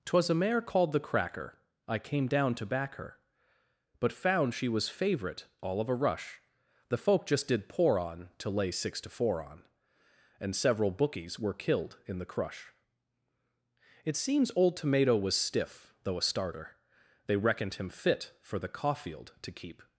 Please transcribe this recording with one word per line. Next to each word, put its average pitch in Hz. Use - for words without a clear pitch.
''Twas 175
a 170
mare 214
called 180
the 143
Cracker, 87
I 110
came 139
down 135
to 113
back 131
her, -
But 120
found 165
she 127
was 110
favourite 120
all 95
of 117
a 127
rush, 120
The 123
folk 202
just -
did 110
pour 135
on 87
to -
lay 98
six -
to -
four 95
on, 76
And 95
several 110
bookies 92
were 104
killed 95
in 92
the 90
crush. -
'It 151
seems 277
old 180
Tomato 135
was 95
stiff, -
though 90
a -
starter; 82
They 104
reckoned 104
him 95
fit -
for -
the -
Caulfield 80
to -
keep. -